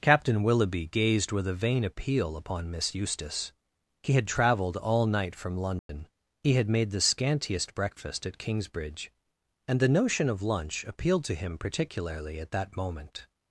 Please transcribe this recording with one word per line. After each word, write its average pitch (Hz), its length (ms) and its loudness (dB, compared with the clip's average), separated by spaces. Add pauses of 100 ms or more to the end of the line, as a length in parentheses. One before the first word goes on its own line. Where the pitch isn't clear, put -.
Captain 131 400 4
Willoughby 101 460 2
gazed 110 440 2
with 98 160 0
a 95 60 0
vain 113 300 0
appeal 98 520 -2
upon 85 360 -4
Miss 85 240 -4
Eustace. - 580 -6 (480)
He 143 120 0
had 127 140 4
travelled 104 480 2
all 113 300 2
night 101 300 0
from 90 200 -6
London, 92 520 -6 (360)
he 143 100 4
had 127 140 2
made 110 220 2
the 98 120 -2
scantiest - 760 0
breakfast - 500 -6
at - 140 -6
Kingsbridge, 87 720 -6 (560)
and 127 120 2
the 131 80 6
notion 170 400 4
of 104 140 -2
lunch 95 440 -2
appealed 175 400 0
to 92 100 -2
him 85 220 -6
particularly 80 840 -4
at 82 100 -8
that 95 260 -4
moment. 85 520 -6 (240)